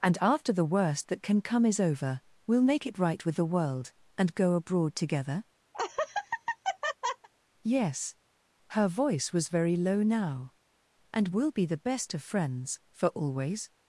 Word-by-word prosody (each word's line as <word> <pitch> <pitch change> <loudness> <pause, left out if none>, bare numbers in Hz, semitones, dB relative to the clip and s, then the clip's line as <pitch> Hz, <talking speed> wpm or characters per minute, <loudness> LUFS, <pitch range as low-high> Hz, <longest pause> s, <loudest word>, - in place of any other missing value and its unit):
"And 180 -3 +5
after 290 -2 +4
the 175 -6 +2
worst 160 -4 +1
that 180 - -3
can 205 0 +3
come 235 +3 +3
is 215 -2 +3
over, 135 -7 0 0.3
we'll 240 +3 +5
make 280 +2 +4
it 225 -5 -10
right 175 -3 +1
with 165 -2 -1
the 170 - +2
world 150 -7 -1 0.2
and 185 -4 +2
go 180 -2 +3
abroad 170 -2 0
together?" 150 +2 -2 2.2
"Yes." 225 - 0 0.6
Her 215 -2 +4
voice 195 - 0
was 170 -4 +1
very 170 0 +2
low 190 +4 +2
now. 160 - 0 0.6
"And 215 -4 +1
we'll 235 - +1
be 195 -9 +1
the 165 -3 -4
best 250 -4 -2
of 160 -5 -6
friends, 135 - -3
for 175 - +1
always?" 145 +8 -4
180 Hz, 155 wpm, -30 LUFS, 155-215 Hz, 2.2 s, And